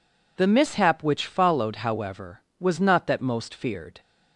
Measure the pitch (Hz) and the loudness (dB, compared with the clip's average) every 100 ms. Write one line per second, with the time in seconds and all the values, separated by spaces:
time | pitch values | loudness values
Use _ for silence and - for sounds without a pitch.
0 | _ _ _ - 190 226 302 - 185 160 | _ _ _ -2 2 4 2 2 2 2
1 | 151 143 - - 180 156 110 107 117 107 | 0 -2 -4 2 2 2 -2 -4 -4 -4
2 | 98 98 92 98 _ _ 180 160 196 175 | -6 -10 -16 -18 _ _ -4 0 2 2
3 | - 131 131 117 - - 131 92 73 - | 2 -2 -2 -4 -6 -8 -8 -6 -12 -20
4 | _ _ _ | _ _ _